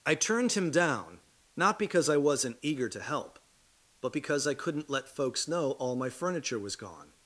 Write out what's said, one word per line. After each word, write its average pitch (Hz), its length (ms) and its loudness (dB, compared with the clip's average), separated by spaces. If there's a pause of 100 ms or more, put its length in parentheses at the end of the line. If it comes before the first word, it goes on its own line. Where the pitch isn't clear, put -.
"I 160 100 4
turned 233 380 2
him 185 180 0
down, 123 480 0 (360)
not 202 220 4
because 170 320 2
I 147 80 6
wasn't 139 440 2
eager 135 280 -2
to 107 100 -8
help, 117 400 -6 (600)
but 127 100 -2
because 147 360 0
I 143 60 2
couldn't 147 360 -4
let 135 180 -2
folks - 400 -2
know 151 240 0
all 127 240 -2
my 127 140 -2
furniture 156 500 -4
was 101 160 -6
gone. 92 380 -14 (120)